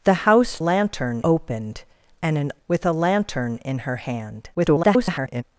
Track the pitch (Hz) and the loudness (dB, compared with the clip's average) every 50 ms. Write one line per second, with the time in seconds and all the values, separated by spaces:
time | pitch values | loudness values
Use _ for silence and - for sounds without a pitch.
0 | _ 202 190 170 - 214 214 240 247 - - - 160 170 180 196 208 208 - - | _ 2 2 4 4 4 6 6 4 2 -2 -2 -2 0 2 2 0 -2 -2 -4
1 | 131 123 117 117 - 165 165 160 - - 120 110 110 107 110 - - _ _ _ | -4 -4 -4 0 2 2 2 2 0 -6 -8 -8 -8 -10 -12 -12 -16 _ _ _
2 | _ _ _ _ - 160 156 147 143 143 - _ _ - 175 170 - 175 165 160 | _ _ _ _ -4 -2 -2 0 -2 -4 -6 _ _ -4 -4 0 0 0 0 2
3 | 170 175 196 208 208 - - 139 123 117 117 - - 135 135 127 - 135 127 117 | 2 2 2 2 0 -2 -4 -4 -4 -4 -6 -6 -6 -6 -6 -4 -4 -6 -6 -6
4 | - 131 123 117 110 107 110 107 - - _ 175 170 165 151 151 170 208 202 247 | -6 -6 -6 -6 -8 -10 -14 -16 -18 -8 _ 0 2 4 4 4 4 4 4 4
5 | 240 185 170 - 135 - - 120 127 _ _ | 2 0 -4 -4 -6 -4 -6 -8 -8 _ _